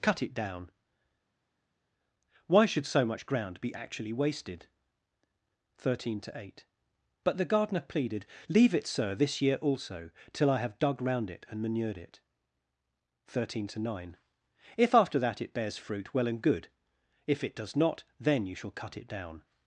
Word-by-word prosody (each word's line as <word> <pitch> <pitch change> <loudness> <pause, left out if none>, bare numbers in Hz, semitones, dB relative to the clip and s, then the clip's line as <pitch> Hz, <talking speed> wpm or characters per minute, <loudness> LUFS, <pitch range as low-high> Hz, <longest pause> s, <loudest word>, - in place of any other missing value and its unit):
Cut 215 -2 +2
it 130 - -6
down. 90 -6 -6 1.8
Why 205 +6 +9
should 150 -9 0
so 140 -3 +4
much 115 -1 -4
ground 105 -9 -3
be 120 - -5
actually 110 -1 -7
wasted?' 145 - -3 1.1
Thirteen 120 -4 -2
to - - -11
eight - - -14 0.6
"But - - +2
the 185 - +1
gardener 215 -4 +2
pleaded, 115 - -3 0.2
"Leave 240 +3 +8
it, - - +1
Sir, 110 -7 -1
this 140 +6 +1
year 135 -1 +3
also, 130 - -3 0.2
till 145 -2 +3
I 135 - +4
have 120 -4 -5
dug 140 -3 +2
round 125 -4 -1
it 85 - -13
and 110 0 -7
manured 110 -3 -2
it. 85 - -19 1.1
Thirteen 105 -2 -3
to 110 - -9
nine 90 -6 -6 0.6
If 240 +1 +5
after 195 -11 +7
that 120 -4 -1
it - - -10
bears 110 -3 -3
fruit, 100 -1 -8
well 125 -2 +3
and 115 -1 -3
good; - - +2 0.6
if - - +1
it - - -4
does 110 +3 -8
not, 165 +2 +3 0.2
then 140 -9 +2
you 95 - -8
shall - - -9
cut - - -11
it - - -12
down.'" 85 -6 -10
120 Hz, 170 wpm, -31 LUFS, 105-145 Hz, 1.8 s, Why